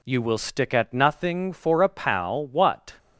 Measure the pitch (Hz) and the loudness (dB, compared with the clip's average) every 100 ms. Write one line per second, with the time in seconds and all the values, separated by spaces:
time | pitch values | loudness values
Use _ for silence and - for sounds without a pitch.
0 | - 127 117 110 - - 123 123 110 123 | -2 -2 0 -2 -2 -4 0 0 0 2
1 | 143 - 180 175 185 165 160 165 190 - | 2 2 -6 -4 -6 -4 0 2 2 0
2 | 135 98 87 127 143 139 180 110 - - | -2 -2 -2 -6 -4 0 0 0 -14 -20
3 | _ | _